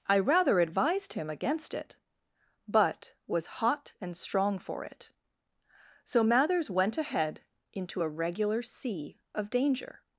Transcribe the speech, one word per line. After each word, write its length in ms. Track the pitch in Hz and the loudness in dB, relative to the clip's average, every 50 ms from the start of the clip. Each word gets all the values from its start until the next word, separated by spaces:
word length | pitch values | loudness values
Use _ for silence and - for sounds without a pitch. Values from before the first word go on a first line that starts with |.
| _ | _
I 120 | - 202 202 | 4 2 4
rather 400 | 190 226 311 370 359 311 208 180 | 4 4 4 4 4 4 4 4
advised 540 | 170 160 165 190 220 302 370 392 - - - | 2 2 2 0 2 2 2 0 -2 -2 -2
him 160 | 196 156 156 | -6 -4 -6
against 440 | 151 151 - 220 311 311 - - - | -4 -2 -2 -2 0 0 -2 -4 -4
it; 240 | - - _ - _ _ _ _ _ _ _ _ _ _ _ _ _ _ | -6 -6 _ -16 _ _ _ _ _ _ _ _ _ _ _ _ _ _
but 460 | - 202 220 196 160 - _ - - _ _ _ | 2 4 4 4 4 2 _ -12 -16 _ _ _
was 180 | - 190 170 165 - - - | -2 -2 -2 -2 -4 -6 0
hot 320 | 226 233 285 294 _ - _ _ | 2 2 2 0 _ -20 _ _
and 140 | 175 180 175 | -8 -6 -4
strong 440 | - - - - 196 196 208 202 185 | -4 -4 0 0 2 2 2 0 -2
for 240 | - - - - - | -6 -6 -6 -6 -8
it: 280 | - - _ - - _ _ _ _ _ _ _ _ _ _ _ _ _ - - - - _ _ | -10 -12 _ -18 -20 _ _ _ _ _ _ _ _ _ _ _ _ _ -20 -20 -20 -20 _ _
so 200 | - - 233 220 | 0 2 4 4
Mathers 460 | 220 233 247 285 311 359 359 294 - | 4 4 4 4 2 2 0 0 0
went 280 | 180 185 185 214 220 | 2 2 2 2 0
ahead 440 | 320 302 - 247 180 156 156 156 - _ _ _ _ _ _ _ | -2 -4 -2 0 0 0 0 -4 -10 _ _ _ _ _ _ _
into 300 | 190 185 170 - 185 | -6 -6 -4 -2 -2
a 80 | 170 156 | -2 -2
regular 520 | 151 156 165 170 175 202 214 208 214 233 | -2 -2 -4 -4 0 0 0 0 0 -2
sea 560 | 233 - - - - 254 202 160 147 - - _ _ _ - | -2 -2 -4 -2 -2 -2 -4 -4 -6 -8 -12 _ _ _ -6
of 160 | 214 208 208 | -6 -4 -2
danger. 520 | - 247 269 294 262 247 - - - - _ _ _ | 0 2 2 2 0 0 -4 -10 -14 -20 _ _ _